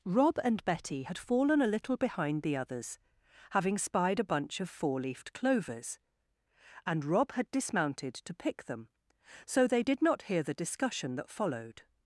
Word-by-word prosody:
Rob 265 - +4
and 230 -4 +1
Betty 160 -6 -2
had 180 +7 -7
fallen 275 +5 +4
a 270 - +5
little 220 +4 0
behind 155 - 0
the 150 -2 0
others, 125 -3 -6 0.5
having 195 0 +2
spied 190 -1 +2
a 235 - +3
bunch 150 +1 -2
of 185 -2 -4
four 135 -5 -1
leafed 130 0 -7
clovers, 195 - 0 0.9
and 160 -2 0
Rob 195 - +3
had 250 0 -2
dismounted 150 - 0
to - - -10
pick 295 - -5
them, 115 -1 -9 0.6
so 255 -2 +5
they 245 -1 +4
did 275 +4 +1
not 320 -2 +4
hear 175 -6 0
the 150 - -3
discussion 170 - -2
that - - -7
followed. 115 - -4
185 Hz, 170 wpm, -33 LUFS, -, 0.9 s, a